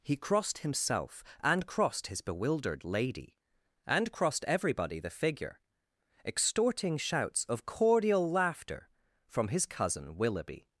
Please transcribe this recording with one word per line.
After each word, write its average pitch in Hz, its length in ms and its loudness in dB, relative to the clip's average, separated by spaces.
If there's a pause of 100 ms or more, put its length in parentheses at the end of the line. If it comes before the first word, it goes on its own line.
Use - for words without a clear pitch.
He 143 140 0
crossed - 440 0
himself 123 640 -2 (180)
and 175 260 2
crossed - 400 0
his 95 140 -6
bewildered 101 640 -2
lady, 95 540 -4 (480)
and 208 260 0
crossed - 340 -2
everybody 123 540 0
the 85 100 -6
figure, - 500 -4 (680)
extorting 214 720 2
shouts - 480 0
of 117 200 -2
cordial 214 640 4
laughter 175 600 -2 (380)
from 113 220 0
his 175 160 2
cousin 80 520 -4
Willoughby. 90 500 -2 (140)